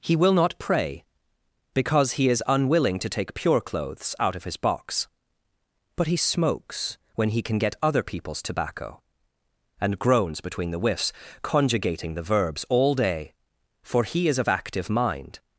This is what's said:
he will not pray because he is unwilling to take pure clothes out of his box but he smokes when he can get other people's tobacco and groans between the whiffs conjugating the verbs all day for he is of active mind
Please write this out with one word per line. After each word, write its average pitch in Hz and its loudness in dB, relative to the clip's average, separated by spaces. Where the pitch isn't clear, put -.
he 165 2
will 180 6
not 180 2
pray 85 -2
because 135 2
he 135 2
is 123 2
unwilling 135 2
to 110 -4
take - -4
pure 147 2
clothes - -6
out 101 0
of 90 -10
his 87 -8
box - -4
but 165 0
he 170 0
smokes - -2
when 110 2
he 110 0
can 110 -2
get 104 0
other 143 2
people's - -8
tobacco - -6
and 101 0
groans 107 2
between 87 -4
the 85 -4
whiffs 98 0
conjugating 104 0
the 85 -4
verbs 87 0
all 135 4
day 87 -2
for 120 0
he 175 0
is 127 0
of 113 0
active 95 -2
mind 98 -2